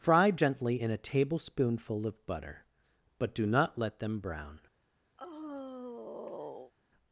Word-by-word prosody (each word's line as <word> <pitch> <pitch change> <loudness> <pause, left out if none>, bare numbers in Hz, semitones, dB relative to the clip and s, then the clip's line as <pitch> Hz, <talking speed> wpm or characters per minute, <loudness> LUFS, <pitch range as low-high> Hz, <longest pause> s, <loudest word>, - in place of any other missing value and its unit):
Fry 170 +5 +8
gently 135 -8 +2
in 115 -1 -1
a 110 - 0
tablespoonful 120 -5 0
of 110 - -8
butter, - - -8 0.5
but - - -2
do 110 - +1
not 135 +9 +4
let 110 -3 -3
them 110 -1 -3
brown. 75 -5 -9
115 Hz, 110 wpm, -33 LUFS, 110-140 Hz, 0.5 s, Fry